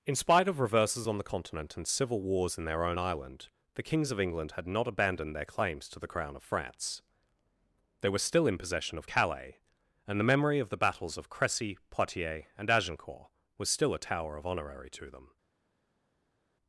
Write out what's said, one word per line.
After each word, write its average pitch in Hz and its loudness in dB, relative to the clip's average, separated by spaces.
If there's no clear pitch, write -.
In 143 0
spite 175 6
of 175 -2
reverses 113 4
on 107 2
the 101 -6
Continent 82 -4
and 85 -6
civil 120 0
wars 95 2
in 82 -6
their 80 0
own 87 2
island, 73 -4
the - -6
Kings 151 0
of 101 0
England 82 0
had 87 -8
not 107 2
abandoned 90 0
their 76 -4
claims 82 -4
to - -14
the - -8
crown 73 -4
of 67 -16
France; - -4
they 101 2
were 98 2
still 165 4
in 95 2
possession 85 -4
of - -14
Calais; 71 -2
and 101 -2
the 113 4
memory 147 4
of 113 -2
the 104 -2
battles 90 0
of - -10
Crecy, - -2
Poitiers, 82 -2
and 104 -4
Agincourt 87 0
was 101 -2
still 135 2
a 78 -2
tower 80 -4
of 76 -10
honorary 73 -6
to - -14
them. 65 -20